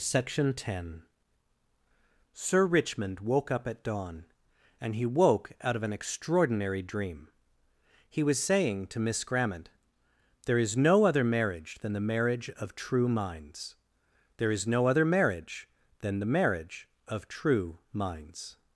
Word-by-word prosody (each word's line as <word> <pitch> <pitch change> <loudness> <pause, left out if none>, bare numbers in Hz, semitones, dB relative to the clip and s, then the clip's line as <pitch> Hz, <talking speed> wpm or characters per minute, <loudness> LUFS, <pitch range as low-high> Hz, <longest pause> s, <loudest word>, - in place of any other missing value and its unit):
Section 135 +1 +1
ten 85 -9 -8 1.3
Sir 185 +1 +3
Richmond 115 - 0
woke 135 +7 0
up 125 0 -2
at 115 0 -8
dawn 95 -7 -6 0.6
and 110 -1 -4
he 120 +2 -1
woke 120 - +4
out 125 -1 0
of 115 - -5
an 110 -2 -2
extraordinary 105 - 0
dream. 90 -5 -7 0.8
He 155 - -1
was 145 -3 +2
saying 145 - +2
to 115 - -9
Miss 115 0 0
Grammont: 115 -10 -2 0.8
"There 120 - +3
is 115 -2 +1
no 175 +11 +7
other 150 -9 +4
marriage 110 -9 -1
than 110 -2 -4
the 100 - -3
marriage 115 +3 0
of - - -10
true 125 -1 0
minds. 90 -10 -5 0.6
There 115 -1 +1
is 105 -2 -1
no 120 +2 +3
other 155 +5 +5
marriage 160 - +1 0.3
than 100 -1 -3
the 100 - -3
marriage 95 -8 0 0.2
of - - -7
true 85 -3 0 0.2
minds." 90 -6 -7
115 Hz, 140 wpm, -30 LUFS, 95-130 Hz, 1.3 s, no